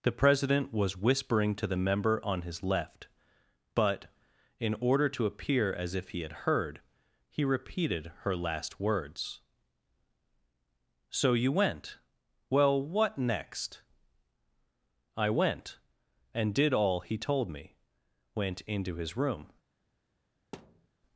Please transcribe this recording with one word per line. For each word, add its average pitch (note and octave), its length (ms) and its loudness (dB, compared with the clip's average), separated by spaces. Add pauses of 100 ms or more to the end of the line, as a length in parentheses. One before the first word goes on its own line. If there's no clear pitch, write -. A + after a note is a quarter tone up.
The B2 80 4
president C#3 600 4
was G2 240 0
whispering G#2+ 580 2
to G2+ 120 -4
the F#2 100 0
member G2 460 2
on F#2+ 180 -2
his E2+ 220 -8
left, F#2 440 -2 (680)
but, G2+ 320 0 (520)
in A2 160 0
order B2+ 340 2
to A2+ 180 -2
appear G#2+ 440 0
as F2+ 220 -4
if F#2 160 -4
he F2 120 -4
had D#2 220 -10
heard, G2+ 380 -2 (480)
he D3 160 -2
repeated B2 640 -2 (100)
her G2 140 0
last E2 440 -4
words. F#2+ 640 -4 (1700)
"So B2+ 220 2
you B2 180 2
went. D3 480 -2 (500)
Well, C#3 320 4
what F3+ 380 -2
next?" - 640 -4 (1300)
"I G#2+ 140 0
went, A2+ 480 -2 (560)
and G#2+ 220 0
did C#3+ 180 4
all G2 280 2
he A2 180 -4
told C3 320 -2
me; C#2+ 260 -12 (600)
went F#2+ 260 -2
into F#2+ 340 -2
his E2 220 -6
room. A#2 360 -4 (1600)